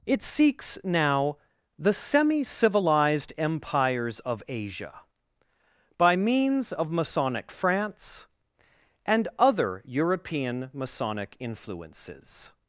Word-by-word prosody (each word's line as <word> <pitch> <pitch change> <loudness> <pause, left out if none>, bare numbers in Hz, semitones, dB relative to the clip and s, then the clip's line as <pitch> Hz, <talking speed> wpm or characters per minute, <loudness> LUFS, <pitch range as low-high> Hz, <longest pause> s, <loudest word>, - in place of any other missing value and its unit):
It 270 +2 +1
seeks 295 -2 +1
now 145 -5 +1 0.4
the 205 +2 +3
semi 295 +7 +2
civilized 155 - +2
empires 130 -7 -1
of 120 -5 -5
Asia 105 -7 -9 1.0
by 175 0 +7
means 260 +6 +1
of 160 +1 -3
Masonic 135 -7 -2
France, 195 +2 -2 0.8
and 220 +1 +2
other 235 - +3
European 140 -4 -2
Masonic 110 -7 -6
influences. 105 -9 -11
155 Hz, 90 wpm, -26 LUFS, 125-210 Hz, 1.0 s, by